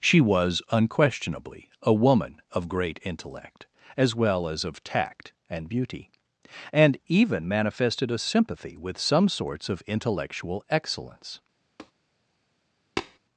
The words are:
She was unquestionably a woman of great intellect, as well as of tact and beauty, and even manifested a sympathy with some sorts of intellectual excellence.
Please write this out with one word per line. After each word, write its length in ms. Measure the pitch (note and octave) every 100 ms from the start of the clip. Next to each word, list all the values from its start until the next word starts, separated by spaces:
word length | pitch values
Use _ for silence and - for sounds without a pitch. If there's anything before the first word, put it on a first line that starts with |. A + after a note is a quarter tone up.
She 160 | - F3
was 440 | A#2 F#2 F2+ F2 -
unquestionably 960 | A2+ A2+ - C#3+ - - C2+ - - _ _
a 100 | -
woman 480 | G#2+ B2+ B2 B1+ C#2+ _
of 160 | G2 F2
great 320 | F#2 F2+ -
intellect, 640 | F#2+ E2 D2 C2+ - _ - _ -
as 200 | - C3
well 320 | A2+ A2 F#2 E2+
as 180 | D#2+
of 180 | F2 -
tact 480 | - - - - - _ _
and 220 | E2+ E2
beauty, 420 | A#2+ B2+ - - _ _ _ - - -
and 240 | D3 D#3 C3 _
even 380 | F3 A#3 F#2+ E2
manifested 640 | G#2+ G#2+ - B2 - A#2+
a 80 | A#2
sympathy 600 | - A3 A3+ D#2+ - D#2
with 200 | F2+ -
some 300 | - D3+ G3+
sorts 400 | - D#2 C#2+ -
of 140 | F#2 -
intellectual 760 | G#2+ A#2+ F#2 C#2 - E2+ F#2+ _
excellence. 720 | D#3 - - B1 - - - _ _ _ - - _ _ _ _ _ _ _ _ _ _ - - _ _